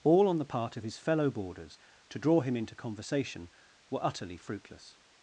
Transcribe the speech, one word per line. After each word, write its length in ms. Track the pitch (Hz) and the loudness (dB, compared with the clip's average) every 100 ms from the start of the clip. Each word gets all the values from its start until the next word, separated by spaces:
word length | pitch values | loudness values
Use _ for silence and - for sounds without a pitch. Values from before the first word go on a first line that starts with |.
All 240 | 147 175 202 | 8 6 6
on 100 | 170 | 2
the 80 | |
part 320 | 139 123 117 123 | -2 -4 -4 -6
of 60 | |
his 140 | 107 - | -8 -4
fellow 320 | - 160 143 | 0 2 2
boarders 480 | 107 92 85 80 - - _ _ | 0 -8 -10 -14 -18 -20 _ _
to 100 | 110 | -2
draw 220 | 139 165 | 4 4
him 140 | 131 | 4
into 200 | 120 110 | -2 -4
conversation 760 | - 120 104 - 143 131 - 87 _ _ _ _ | -8 -10 -8 -4 -2 -2 -10 -16 _ _ _ _
were 140 | 135 | -4
utterly 340 | 156 - 92 87 | -2 -4 -10 -12
fruitless. 600 | - 101 - 76 - - _ _ | -8 -10 -10 -20 -20 -20 _ _